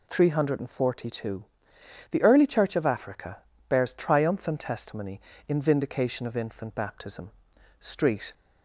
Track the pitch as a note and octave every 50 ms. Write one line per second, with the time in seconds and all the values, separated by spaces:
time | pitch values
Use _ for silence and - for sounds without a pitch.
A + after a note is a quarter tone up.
0 | _ _ - - F3 F3 D3+ D#3 D3 C#3 C#3 - A#2+ A#2+ - - C#3 B2+ B2 -
1 | - A#2 - - - G#2+ G2 F#2 G#2+ _ _ _ _ _ _ - - - - -
2 | - _ - D#3+ - G#3 B3+ D4 D4 - - A3+ G3+ - - F3 D#3 D3 B2 -
3 | - G2+ F#2+ - - F2+ G2 - _ _ _ _ _ _ C#3 C3 B2+ A#2+ - -
4 | - - D#3 D3 D3+ E3 - G2 - E3 D#3 C#3+ - - A#2+ - - - - A2
5 | G2+ F#2+ G2 - - - - - - - D3 D3 C#3 D#3 D3 C#3+ C#3 - - -
6 | B2+ A#2+ - - B2 A#2 A2 A#2+ A2+ A2 - - A2+ A2 - - G#2+ G2 _ _
7 | - G2+ - - F2 G2 _ _ _ _ _ _ - _ _ _ - - - -
8 | D#3+ C3+ A2 G2 - - - _ _ _ _ _